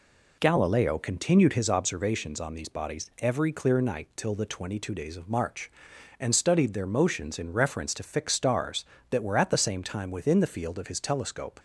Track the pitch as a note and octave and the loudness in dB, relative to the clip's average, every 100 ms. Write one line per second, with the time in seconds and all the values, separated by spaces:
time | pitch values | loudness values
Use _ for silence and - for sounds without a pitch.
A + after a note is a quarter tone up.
0 | _ _ _ _ D#3 E3 F2+ A2+ F2+ D#2 | _ _ _ _ 2 4 4 4 2 0
1 | - E2+ - F#3 E3+ B2 A2 F#2 F#2 F2+ | -4 -6 4 8 8 4 2 2 0 -2
2 | G2+ A2 - D2+ D#2+ D#2+ D#2 D#2 D#2 D#2 | -2 -2 -6 -8 -8 -8 -10 -8 -8 -8
3 | - - A#2 B2+ D#3 D3+ C3+ B2+ B2+ D2+ | -12 -2 -2 0 -2 0 2 2 2 -4
4 | - - A2 G2+ G#2 - F#2 G#2 - F2+ | -10 -8 -4 -4 -4 -6 -6 -6 -6 -8
5 | D2+ E2 F2 A#2 A2+ - - - - - | -8 -12 -4 -2 -2 -6 -16 -18 -20 -20
6 | - - A#2+ - - F3 B2 G2+ F#2 A2+ | -20 -6 0 2 4 4 2 0 -2 2
7 | F3 - D#2 D#2 E2+ G#2 C#3 G#2 D2 - | 2 0 -6 -8 -4 2 2 0 -6 -8
8 | - D3+ - - C3+ G#2+ C#2+ - - - | -4 -6 -2 0 2 2 0 -8 -10 -20
9 | _ B2 G#2+ G#2+ F#3 A2+ - F#2 F#2 G#2+ | _ -2 2 2 2 2 0 -2 -6 -8
10 | F#2 F#2 C#3 F#3 - G2+ E2 F2+ F2+ F2 | -6 -2 2 4 2 -2 -6 -6 -8 -8
11 | - C#3+ - - C2+ - | -4 -2 -4 -8 -12 -10